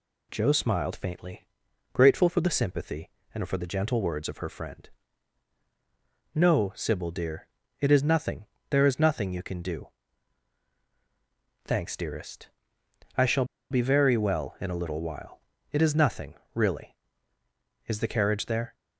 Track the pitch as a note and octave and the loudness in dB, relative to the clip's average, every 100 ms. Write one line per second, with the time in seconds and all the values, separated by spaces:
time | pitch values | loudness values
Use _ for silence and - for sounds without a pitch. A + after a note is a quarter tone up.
0 | _ _ _ - A#2 D3 A#2 F#2 D#2 - | _ _ _ 0 0 2 0 0 -2 -4
1 | F#2+ F2 F#2 F#2 _ _ _ _ _ - | -6 -6 -12 -14 _ _ _ _ _ 6
2 | C3+ - F3 E3+ E3 - G2+ E2+ - D#2 | 6 6 2 2 0 0 -2 -4 -6 -8
3 | - _ _ G#2+ F#2 F#2 F2 F#2+ G2+ A#2+ | -8 _ _ -8 -4 -4 -2 -4 0 0
4 | F#2 D2+ D#2 E2 E2 - D#2 - - - | 0 -2 -6 -8 -10 -8 -12 -12 -20 -20
5 | _ _ _ _ _ _ _ _ _ _ | _ _ _ _ _ _ _ _ _ _
6 | _ _ _ D3+ F3 D3 G2 - - G2 | _ _ _ 2 4 4 2 -2 -2 0
7 | E2+ F2 E2 D#2 - _ _ _ C#3 C#3+ | -2 -4 -4 -6 -12 _ _ _ 4 4
8 | D3 D#3+ - D2 - _ _ C#3 C#3+ B2+ | 4 0 -2 -8 -14 _ _ 2 2 4
9 | D#3 C#3+ G2 F2+ - F#2 F2 E2 - _ | 0 0 -4 -4 -6 -6 -4 -6 -8 _
10 | _ _ _ _ _ _ _ _ _ _ | _ _ _ _ _ _ _ _ _ _
11 | _ _ _ _ _ _ - A#2 E2+ - | _ _ _ _ _ _ -4 -2 -2 -6
12 | D#2+ D2+ - - - _ _ _ _ _ | -6 -6 -12 -18 -20 _ _ _ _ _
13 | - - B2+ - B2 _ _ B2+ B2 C#3+ | -6 0 2 2 -2 _ _ -2 2 4
14 | C#3 A#2 G#2 E2+ C#2+ - F#2+ F2 E2 D2+ | 4 4 2 0 -4 -6 -4 -4 -4 -4
15 | E2 C#2 - - _ _ _ D3 D#3+ D3 | -4 -8 -12 -20 _ _ _ 0 2 4
16 | D3 - D2 - _ A#2 G#2 D2 - _ | 2 0 -12 -14 _ 0 0 0 -8 _
17 | _ _ _ _ _ _ _ _ - G#2+ | _ _ _ _ _ _ _ _ -8 -4
18 | - A#2+ G#2 G#2 - A2+ A#2 _ _ | -2 0 0 0 -2 -4 -6 _ _